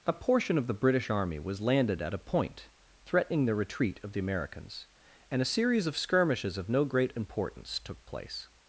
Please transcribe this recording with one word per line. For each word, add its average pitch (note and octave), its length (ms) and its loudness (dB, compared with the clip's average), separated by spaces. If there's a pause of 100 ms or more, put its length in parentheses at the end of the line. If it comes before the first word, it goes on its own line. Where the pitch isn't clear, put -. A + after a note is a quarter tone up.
A F3 60 2
portion A#3+ 440 2
of B2 100 2
the B2+ 60 0
British B2+ 360 2
army F#2 300 0
was F#2+ 220 -6
landed A2+ 400 2
at E2+ 120 -2
a G2 40 -4
point - 520 -2 (360)
threatening E3+ 400 2
the A2 100 2
retreat G#2 480 -2
of G2+ 100 -10
the G2+ 60 -2
Americans, F#2 680 -4 (440)
and C3 100 0
a B2+ 40 2
series A3+ 400 2
of D3+ 120 -2
skirmishes C3 600 2
of F#2 120 -6
no C3 140 4
great B2+ 320 2
importance - 640 -6
took - 260 -12
place. - 440 -12 (180)